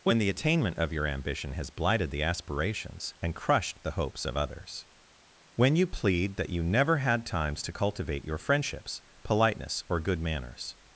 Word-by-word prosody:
When 115 - +5
the 105 -3 +3
attainment 155 - +2
of 80 -2 +1
your 75 -2 -1
ambition 70 -2 -4
has - - -6
blighted - - +1
the 75 +1 -2
aspirations 85 +3 -3
and 85 -1 -2
crushed - - +1
the - - -3
hopes - - -3
of - - -4
others. 75 -1 -5 0.7
When 130 +5 +6
you 180 +3 +6
plead 95 - 0
that - - -2
you 85 -2 -2
never 135 - +4
had 120 -4 +2
times 80 -9 -2
to - - -5
cultivate 100 -8 -2
your 75 0 -4
friendships, 140 - 0 0.2
politeness, 110 0 +2
or 85 - +1
good 90 +1 -1
manners. 75 -7 -5
90 Hz, 175 wpm, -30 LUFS, 80-115 Hz, 0.7 s, When